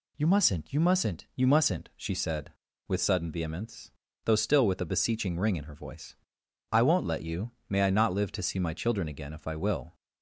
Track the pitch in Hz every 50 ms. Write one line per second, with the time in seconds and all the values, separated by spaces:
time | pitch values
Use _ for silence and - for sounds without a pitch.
0 | _ _ _ - 147 165 190 208 - - 101 82 - - 135 147 165 175 185 185
1 | - 110 87 - - _ _ - 131 127 139 156 151 - 92 - - - _ _
2 | - - 92 - - 85 80 76 73 - _ _ _ _ _ _ _ - 95 90
3 | - - 98 87 82 82 73 85 80 78 78 85 110 - - - - - _ _
4 | _ _ _ _ _ - 110 107 - - 147 143 123 98 92 - 90 80 95 -
5 | - - 113 110 - 92 87 85 98 110 95 78 71 73 73 76 76 69 - -
6 | - - - _ _ _ _ _ _ _ _ _ _ _ - 113 120 139 175 185
7 | - 85 80 - - 82 82 87 104 117 _ _ _ _ 98 98 98 95 95 104
8 | 113 104 90 101 104 92 - - 90 - - 98 90 82 80 - - 117 117 101
9 | 85 78 73 73 73 71 78 78 - 80 80 78 85 104 95 69 62 78 _ _
10 | _ _ _ _